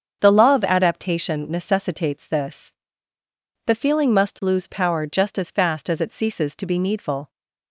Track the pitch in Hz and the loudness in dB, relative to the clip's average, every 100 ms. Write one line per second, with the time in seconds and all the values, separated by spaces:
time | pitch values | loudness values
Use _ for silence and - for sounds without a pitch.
0 | _ _ 202 208 247 277 - 185 180 - | _ _ 4 6 6 4 2 2 2 0
1 | - 170 - 151 151 170 - 196 - 160 | -4 -2 -2 -4 -4 -6 -2 -2 -2 -2
2 | 160 143 - 156 139 - - _ _ _ | -4 -4 -4 -4 -4 -10 -16 _ _ _
3 | _ _ _ _ _ _ - 226 277 302 | _ _ _ _ _ _ -2 0 2 2
4 | 285 202 202 - 185 185 - - 180 165 | 4 2 2 -2 -2 -2 -4 -2 -2 0
5 | 151 - 202 - 180 - 175 156 - 160 | -2 -2 -2 -2 -4 0 0 -2 -4 -2
6 | 165 - 220 - 147 - 170 175 185 208 | -4 -2 -4 -2 -4 -4 -4 -2 -2 -2
7 | - 139 143 _ _ _ _ | -4 -6 -8 _ _ _ _